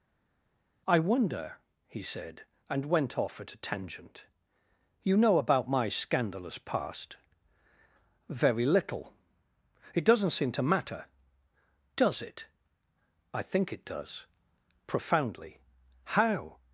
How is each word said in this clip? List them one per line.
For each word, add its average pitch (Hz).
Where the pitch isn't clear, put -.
"I 175
wonder," 160
he 107
said, 82
and 139
went 151
off 104
at 98
a -
tangent. -
"You 190
know 214
about 131
my 127
scandalous 98
past?" -
"Very 120
little. 139
It 156
doesn't 208
seem 127
to 139
matter. 135
Does 196
it?" -
"I 117
think -
it 98
does. -
Profoundly." 117
"How?" 196